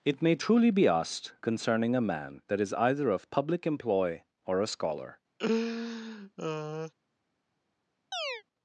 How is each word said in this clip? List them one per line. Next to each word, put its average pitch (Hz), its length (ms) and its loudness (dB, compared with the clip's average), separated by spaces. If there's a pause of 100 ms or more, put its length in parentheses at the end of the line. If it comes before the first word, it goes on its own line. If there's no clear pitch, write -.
It 147 160 0
may 165 140 4
truly 233 380 4
be 190 160 6
asked - 540 0
concerning 117 520 0
a 127 60 2
man 73 460 -4
that 101 140 -2
is 101 140 0
either 131 360 2
of 92 220 0
public 156 340 -2
employ 98 560 0 (240)
or 92 160 2
a 110 60 0
scholar. 73 500 -6 (3500)